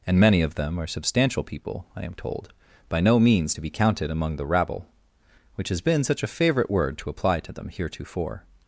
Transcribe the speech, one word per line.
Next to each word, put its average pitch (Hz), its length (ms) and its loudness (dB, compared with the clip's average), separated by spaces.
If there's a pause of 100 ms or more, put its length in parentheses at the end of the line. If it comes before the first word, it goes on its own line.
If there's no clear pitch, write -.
And 92 120 4
many 101 220 6
of 78 140 0
them 78 240 -4
are 80 80 -6
substantial - 560 -2
people, - 420 -10 (100)
I 95 80 -8
am 90 120 -10
told, - 380 -10 (360)
by 82 120 0
no 113 180 6
means 113 340 4
to - 100 -6
be 76 100 -6
counted 98 400 0
among 80 260 -2
the 71 100 -6
'rabble,' 90 400 0 (680)
which - 140 -6
has 90 120 -2
been 156 240 0
such - 180 -2
a 113 100 -6
favorite 156 380 2
word 80 280 0
to - 100 -8
apply 85 320 0
to - 120 -14
them - 160 -10
heretofore. - 760 -6 (220)